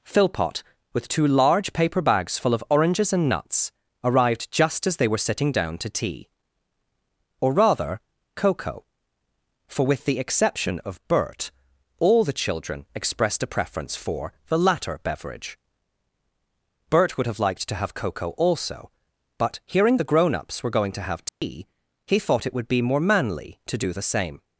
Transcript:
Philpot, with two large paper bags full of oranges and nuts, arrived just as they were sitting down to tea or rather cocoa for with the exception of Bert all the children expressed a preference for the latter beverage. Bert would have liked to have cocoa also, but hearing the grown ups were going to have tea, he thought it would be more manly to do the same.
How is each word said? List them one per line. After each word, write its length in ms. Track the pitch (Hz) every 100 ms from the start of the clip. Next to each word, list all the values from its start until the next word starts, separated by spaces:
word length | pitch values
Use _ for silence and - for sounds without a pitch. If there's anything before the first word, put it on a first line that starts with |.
Philpot, 600 | - 208 190 - - - - _ _
with 140 | 123 -
two 200 | - 147
large 460 | 135 135 180 196
paper 280 | - 165 190
bags 360 | 143 104 90 -
full 160 | 127
of 100 | 117 -
oranges 440 | 147 165 180 208
and 160 | 185 151
nuts, 420 | 85 - - - _ _ _
arrived 480 | 123 127 123 117 -
just 360 | - 156 - 185
as 100 | -
they 100 | 120
were 100 | 107
sitting 340 | - 107 147
down 260 | 123 82 85
to 120 | 110
tea 380 | - 107 64 - _ _ _ _ _ _ _ _ _ _ _
or 140 | 131
rather 460 | 147 220 147 76 92 _ _ _
cocoa 480 | - 202 185 - - _ _ _ _ _ _ _ _ _
for 180 | -
with 200 | 131 139
the 120 | - 127
exception 600 | 131 - - - - 90
of 160 | - 92 _
Bert 440 | 165 82 - - _ _ _ _ _
all 240 | 175 226
the 100 | 170
children 520 | - - 82 - 71 -
expressed 480 | - - - 107 -
a 40 | 131
preference 480 | - 85 - 69
for 380 | - - 76 73 _ _
the 120 | 160
latter 400 | 185 170 - -
beverage. 560 | - 76 71 58 - - _ _ _ _ _ _ _ _ _ _ _ _ _
Bert 260 | 160 180 -
would 80 |
have 140 | 120 107
liked 280 | 101 95 -
to 80 |
have 200 | 98 101
cocoa 400 | - 98 - 87
also, 560 | - 175 165 - - - _ _ _ _ _
but 200 | 117 -
hearing 320 | _ 180 214 254
the 140 | 147
grown 240 | 156 175
ups 300 | 92 - -
were 100 | 120
going 160 | 110 101
to 120 | 98
have 220 | 92 85
tea, 440 | - _ 92 67 - _ _ _
he 140 | - 208
thought 280 | - 127 131
it 80 |
would 120 | 123 117
be 160 | 123
more 180 | 120 139
manly 600 | 175 208 120 78 - - -
to 120 | 120
do 140 | 98
the 100 | 92
same. 380 | - 110 87 71 _